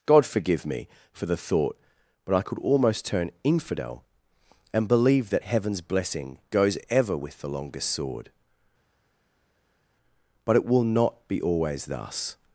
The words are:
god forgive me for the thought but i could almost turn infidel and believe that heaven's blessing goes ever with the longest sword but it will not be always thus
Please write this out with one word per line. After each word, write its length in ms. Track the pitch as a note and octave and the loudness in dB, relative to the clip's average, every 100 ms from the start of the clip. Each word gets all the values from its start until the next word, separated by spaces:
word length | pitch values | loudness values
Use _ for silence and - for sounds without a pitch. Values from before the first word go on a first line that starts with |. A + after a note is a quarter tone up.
god 200 | - D3+ | 8 6
forgive 400 | - G#2+ F2 D#2+ | 6 -2 0 0
me 220 | D#2 B1 - _ _ | 0 -6 -8 _ _
for 140 | - | -10
the 120 | E2+ E2+ | -4 -4
thought 400 | - F2 C#2+ - _ _ _ _ | 0 0 0 -6 _ _ _ _
but 100 | - | -2
i 60 | F#2+ | -2
could 180 | - - | 0 -6
almost 460 | A2 C#3 B2 G#2+ | 0 2 2 0
turn 260 | - F#2+ E2+ _ | -4 -4 -4 _
infidel 600 | C#3 E3 - D2 A#1+ A#1+ _ _ _ _ _ _ _ | -2 -2 -2 -8 -8 -12 _ _ _ _ _ _ _
and 140 | A2 G#2 | -4 2
believe 440 | A#2+ B2 C#3 G#2 | 4 4 2 2
that 120 | G2 | -2
heaven's 400 | G2+ A#2 G2+ G2 | 0 -2 -2 -6
blessing 600 | E2 F#2+ F2+ D#2+ C2+ C2 _ | -2 -2 -2 -8 -10 -14 _
goes 260 | G#2 G2+ F2+ - | 2 2 0 0
ever 260 | B2+ A2 D#2+ | 0 2 -4
with 240 | D2 - | -6 -10
the 80 | C#2+ | -8
longest 400 | C#2+ C#2+ C2+ - | -8 -8 -8 -8
sword 400 | - C#2 A#1 A1+ _ _ _ _ _ _ _ _ _ _ _ _ _ _ _ _ _ _ _ _ _ | -6 -6 -8 -12 _ _ _ _ _ _ _ _ _ _ _ _ _ _ _ _ _ _ _ _ _
but 100 | - | 2
it 100 | A2+ | 2
will 200 | - B2 | 4 2
not 420 | A2+ A2+ A#2 - _ | 2 2 2 0 _
be 120 | G2 | -4
always 460 | F2 E2+ D#2 C#2 | 0 0 -2 -4
thus 520 | C2+ C2 G#1 - - - _ | -8 -10 -8 -10 -10 -14 _